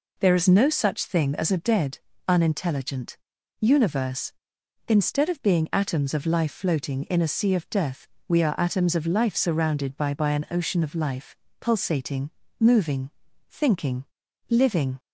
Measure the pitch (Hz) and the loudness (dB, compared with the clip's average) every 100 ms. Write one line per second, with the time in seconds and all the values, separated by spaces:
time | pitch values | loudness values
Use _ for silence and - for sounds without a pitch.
0 | _ _ 190 180 180 185 285 - 202 - | _ _ 2 4 6 4 4 2 -2 -2
1 | - 175 139 143 170 180 - 214 143 - | -4 -2 0 -2 -2 -2 0 0 0 -6
2 | _ _ - 180 165 156 175 143 135 131 | _ _ 0 2 2 0 -4 -4 -4 -8
3 | 120 - _ _ _ _ 220 285 208 139 | -8 -14 _ _ _ _ 2 4 2 0
4 | 131 131 - _ _ _ _ _ - 214 | -4 -6 -10 _ _ _ _ _ 2 2
5 | - - 311 330 214 170 156 190 202 156 | 2 0 -2 0 2 2 0 -2 -2 -2
6 | 139 151 165 165 156 - 185 160 - 135 | 0 -2 0 0 -2 -2 -2 -2 -2 -6
7 | - 175 160 - 202 185 - 208 143 131 | -2 0 0 -2 -2 -2 -2 -2 -2 -6
8 | - - - 170 160 - 175 185 180 165 | -16 -20 0 2 2 0 -2 0 0 0
9 | 160 190 233 - 175 160 160 147 139 - | -2 0 0 -2 -2 0 0 0 -4 -4
10 | 147 143 151 147 - 175 165 175 151 170 | -4 -2 -2 -2 -2 -4 -2 -2 -2 -2
11 | 151 131 - _ _ _ - 226 - 147 | -4 -4 -10 _ _ _ -2 -2 0 -4
12 | - 135 143 _ - _ 226 240 156 135 | -2 -6 -6 _ -20 _ 4 4 2 -4
13 | 131 _ - - _ - 294 190 135 123 | -6 _ -20 -20 _ -2 0 0 -2 -4
14 | - _ _ _ _ 233 262 175 135 131 | -8 _ _ _ _ 0 2 0 -2 -6
15 | _ | _